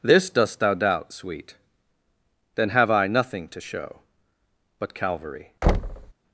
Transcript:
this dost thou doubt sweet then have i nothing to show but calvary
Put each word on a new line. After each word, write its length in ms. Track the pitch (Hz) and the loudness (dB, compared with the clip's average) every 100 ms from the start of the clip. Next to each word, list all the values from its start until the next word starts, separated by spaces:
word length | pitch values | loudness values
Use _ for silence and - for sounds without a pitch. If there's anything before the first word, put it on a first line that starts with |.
this 280 | 113 175 185 | 6 4 4
dost 280 | 123 107 - | 0 0 2
thou 140 | 107 | 0
doubt 400 | 95 101 85 - | 2 2 0 -4
sweet 460 | - 92 78 - - _ _ _ _ _ _ _ _ _ | -14 -10 -10 -12 -20 _ _ _ _ _ _ _ _ _
then 140 | - 107 | -4 0
have 200 | 123 113 | 2 4
i 200 | 107 98 | 4 2
nothing 400 | 120 120 98 80 | 0 -2 -8 -12
to 100 | - | -16
show 420 | - 90 71 - _ _ _ _ _ _ _ _ | -10 -10 -10 -16 _ _ _ _ _ _ _ _
but 160 | 101 | -10
calvary 560 | - 95 85 76 67 - _ - - - - - _ _ | -4 -4 -4 -8 -14 -16 _ 2 2 -4 -12 -18 _ _